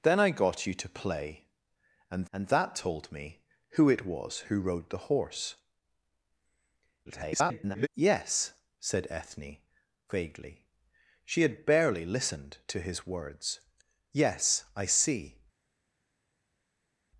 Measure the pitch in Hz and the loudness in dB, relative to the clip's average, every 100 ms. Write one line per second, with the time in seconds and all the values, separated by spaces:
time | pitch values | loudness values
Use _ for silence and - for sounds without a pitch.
0 | 156 190 202 143 95 - - 90 98 - | 6 6 4 6 2 2 -4 -4 -8 -6
1 | 98 80 73 78 _ _ _ _ _ _ | -4 -2 -4 -10 _ _ _ _ _ _
2 | _ 92 90 98 95 143 185 - 92 78 | _ -6 -4 -6 2 2 2 -2 -4 -4
3 | - 76 73 - _ _ _ - 147 120 | -8 -12 -12 -14 _ _ _ 6 6 6
4 | 104 78 - - - 104 95 87 - 90 | 0 -6 -6 -10 -2 0 0 -4 -4 -10
5 | - 139 80 - - - _ _ _ _ | 0 0 0 -6 -8 -10 _ _ _ _
6 | _ _ _ _ _ _ _ _ _ _ | _ _ _ _ _ _ _ _ _ _
7 | - - 76 80 165 127 101 98 135 - | -18 -10 -6 0 0 0 -6 -2 -4 2
8 | 175 160 - - - - _ _ - 101 | 2 2 0 -2 -2 -8 _ _ -2 -2
9 | - 82 - - 71 71 _ _ _ _ | -2 -8 -8 -12 -12 -14 _ _ _ _
10 | _ 98 82 - - 82 _ _ _ _ | _ -4 -4 -10 -16 -18 _ _ _ _
11 | _ _ - 170 156 110 - 156 160 90 | _ _ -4 2 2 2 4 6 4 0
12 | 82 123 - 73 69 - - 98 87 85 | -2 -2 -2 -4 -10 -18 -8 -6 -4 -6
13 | - 90 73 73 - - _ _ _ _ | -6 -8 -8 -8 -8 -8 _ _ _ _
14 | _ 139 135 90 - - - 101 98 - | _ 0 0 2 0 0 -4 -6 0 2
15 | - 123 71 - _ _ _ _ _ _ | 2 0 -6 -18 _ _ _ _ _ _
16 | _ _ _ _ _ _ _ _ _ _ | _ _ _ _ _ _ _ _ _ _
17 | _ | _